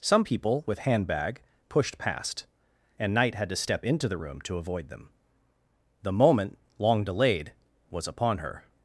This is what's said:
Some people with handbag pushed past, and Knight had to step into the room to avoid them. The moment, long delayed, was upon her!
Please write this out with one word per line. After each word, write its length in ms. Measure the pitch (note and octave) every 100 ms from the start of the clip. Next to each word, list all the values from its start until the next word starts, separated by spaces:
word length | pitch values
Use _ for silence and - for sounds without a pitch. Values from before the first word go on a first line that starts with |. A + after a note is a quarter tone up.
Some 240 | - G#3+
people 400 | A3 A#2 G#2+ C3+ C3
with 140 | G2
handbag 600 | - A2+ F#2 D#2 D#2 C3+ _ _ _
pushed 300 | D3+ - -
past, 480 | A2 - - - - _ _ _ _ -
and 160 | G#2
Knight 220 | A2 B2 G2
had 140 | G2
to 60 | F#2
step 280 | - F#2+
into 240 | A2+ D#3 A#2
the 100 | F2
room 240 | D2+ C#2+
to 140 | - F2+
avoid 320 | E2+ F2+ C#2
them. 220 | A1+ - _ _ _ _ _ _ _ _ _
The 100 | G2+
moment, 460 | G2 D3 C3 G2 - _ _
long 260 | G#2 A2
delayed, 500 | G2 F#2 C3 F2+ D2+ _ _ _ _
was 160 | F2 D#2+
upon 320 | - A#2+ F#2+
her! 280 | D2+ - _ _